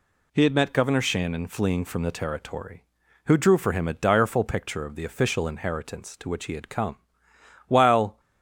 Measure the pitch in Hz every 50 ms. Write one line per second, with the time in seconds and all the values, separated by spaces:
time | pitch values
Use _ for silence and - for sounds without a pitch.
0 | _ _ _ _ _ _ _ 147 147 147 135 143 139 - - 139 127 135 139 131
1 | 123 - - 92 87 87 85 82 87 90 - - 104 95 90 87 85 - - 95
2 | 85 85 - - - 78 76 71 - - - 76 - - - - _ _ _ _
3 | _ _ _ _ _ - 156 156 - 190 190 170 - 107 87 92 85 82 78 -
4 | - 98 101 110 113 - - 123 110 - - - - - - 78 76 73 73 80
5 | 80 80 - - 131 - - 98 82 80 78 78 - 92 82 78 78 - - 76
6 | - - - _ - 90 87 82 - - 82 76 - _ - - 110 85 71 _
7 | _ _ _ _ _ _ _ _ _ - - - _ _ 120 127 131 123 120 113
8 | 107 101 - _ _ _ _ _